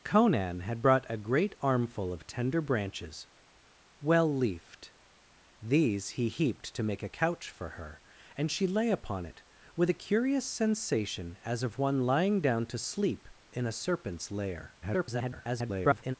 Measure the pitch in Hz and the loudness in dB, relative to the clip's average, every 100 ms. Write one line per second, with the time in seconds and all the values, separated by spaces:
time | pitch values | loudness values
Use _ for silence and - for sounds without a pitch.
0 | - 202 233 123 92 90 92 117 131 131 | 4 4 6 4 2 -2 -4 2 6 6
1 | - 113 104 135 202 - 135 123 120 - | 2 -6 0 2 0 0 2 2 2 -2
2 | 92 87 - - 123 165 147 117 101 - | -4 -4 -8 -4 0 0 0 0 0 -6
3 | 82 - - - - - _ _ _ _ | -10 -14 -18 -20 -20 -20 _ _ _ _
4 | 143 165 160 139 120 85 - - - - | 2 4 4 2 0 -2 -12 -20 -20 -20
5 | - - _ - - - 110 147 139 101 | -20 -20 _ -20 -20 -14 0 2 4 0
6 | - - 117 - 151 95 - - 107 101 | -4 -2 -2 2 0 0 -8 -4 -2 -2
7 | 101 - 165 170 - - 80 - 78 78 | -6 0 0 0 -10 -10 -10 -10 -14 -14
8 | - - - - 156 - 190 202 233 196 | -20 -20 -14 -4 -2 0 0 2 2 0
9 | - 95 87 - - - - - 170 175 | -2 -6 -6 -12 -20 -20 -12 0 0 0
10 | - 208 262 277 - - 220 214 - 117 | 0 2 4 0 -2 0 0 0 0 0
11 | 104 - 85 90 117 120 120 120 139 139 | 0 -4 -8 -8 -4 -2 -2 0 0 2
12 | 123 139 190 208 147 117 117 120 - - | 2 2 2 2 2 2 -2 -4 -6 -2
13 | 202 98 - - - 127 120 - - 175 | 0 -2 -10 -20 -10 -4 -4 -4 -2 -2
14 | 104 85 - 101 98 85 - - 92 139 | -4 -8 -6 -4 -4 -6 -10 -10 -2 -2
15 | - 120 123 - 120 120 117 95 92 143 | 0 -4 -4 -6 -6 -4 -2 2 2 2
16 | 131 | -2